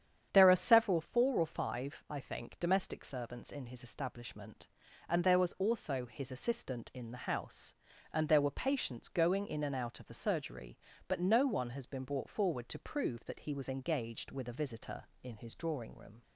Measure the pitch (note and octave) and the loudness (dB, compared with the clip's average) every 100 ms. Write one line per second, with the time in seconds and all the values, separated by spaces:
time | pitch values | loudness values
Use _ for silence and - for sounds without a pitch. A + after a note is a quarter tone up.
0 | _ _ _ G3 F#3+ F3+ - A3+ G#3+ E3+ | _ _ _ 8 8 8 8 6 6 0
1 | - A#3+ C4 A#3+ D#3+ - B2 A#2+ C#3 - | 2 2 4 2 0 0 -2 -2 -6 -8
2 | _ D3 - A#2+ A#2+ - F3 F#3+ - - | _ -8 -6 -8 -8 -4 0 2 0 -6
3 | - B2+ A#2+ B2 - C#3+ A#2+ B2 B2 - | -6 -6 -6 -8 -8 -8 -8 -8 -8 -6
4 | C3+ - A#2 G#2+ G#2 - - _ - - | -6 -6 -12 -10 -12 -14 -18 _ -20 -20
5 | - F3 F3+ F3+ F3+ - G3 A#3 - C3 | -2 2 4 4 4 2 0 0 -2 -4
6 | B2 - C3 B2+ - A3+ - A#2+ A2+ B2+ | -4 -6 -4 0 0 0 -2 -6 -6 -10
7 | A#2 B2 - C3+ A2 - - - _ - | -8 -8 -4 -4 -2 -4 -4 -6 _ -20
8 | - D#3 D3+ D3+ C#3+ - C4+ C#4 - - | -4 -2 4 4 4 0 0 0 -2 -6
9 | - - E3 G3 G3+ D3+ D3 C3+ A#2+ - | -4 2 2 2 -2 -2 -2 -2 -4 -8
10 | - - A3 E3 - - A#2+ A#2 - - | -6 -2 0 0 -2 -10 -12 -16 -20 -20
11 | - F3+ F3+ A3+ C#4 E3 A#2+ B2+ B2+ C3 | -6 0 4 4 4 0 -2 -6 -6 -6
12 | C3 C#3+ - - G3 C3 A#2 - - D4 | -2 -4 -4 0 0 0 -6 -8 -6 -2
13 | G3+ A#2 - - - C#3 C3 C3+ C3 D3 | -2 -4 -8 -8 -4 -4 -2 -2 0 -2
14 | A#2 A2+ - C3+ A#2+ B2+ D3 A2+ - - | -2 -6 -6 -6 -6 -2 -4 -4 -6 -8
15 | - _ B2+ A2+ A#2 - E3 C#3+ A#2 A#2+ | -10 _ -12 -8 -8 -4 -4 -4 -6 -12
16 | A2 A2 _ | -16 -18 _